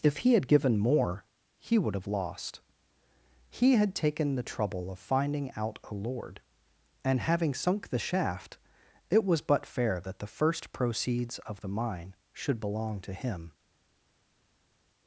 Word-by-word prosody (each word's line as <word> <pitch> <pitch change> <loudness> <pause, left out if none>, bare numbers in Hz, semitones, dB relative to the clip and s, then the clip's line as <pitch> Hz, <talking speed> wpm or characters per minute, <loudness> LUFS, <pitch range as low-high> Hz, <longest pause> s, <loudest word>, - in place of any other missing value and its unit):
If 145 -1 +5
he 250 +7 +5
had 200 - +5
given 135 -7 +5
more, 105 -5 +2 0.3
he 230 - +2
would 165 - +2
have 100 -1 -5
lost. 95 -4 -4 0.9
He 255 +2 +5
had 210 -5 +4
taken 150 -3 +1
the 125 - -2
trouble 95 -6 -3
of 95 - -8
finding 140 +6 -1
out 110 0 -4
a - - -10
lord; 115 +5 -6 0.6
and 130 -1 +3
having 165 -1 +2
sunk 185 +9 -1
the - - 0
shaft, 160 - -2 0.5
it 220 +3 +6
was 170 -6 +3
but 145 - +3
fair 110 -8 -1
that 95 +1 -9
the - - -7
first 155 +10 -1
proceeds 120 0 -1
of 105 -2 -10
the 100 - -7
mine 95 -4 -4 0.2
should 135 -5 -2
belong 110 0 -3
to 95 +1 -9
him. 90 - -6
120 Hz, 155 wpm, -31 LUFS, 100-150 Hz, 0.9 s, it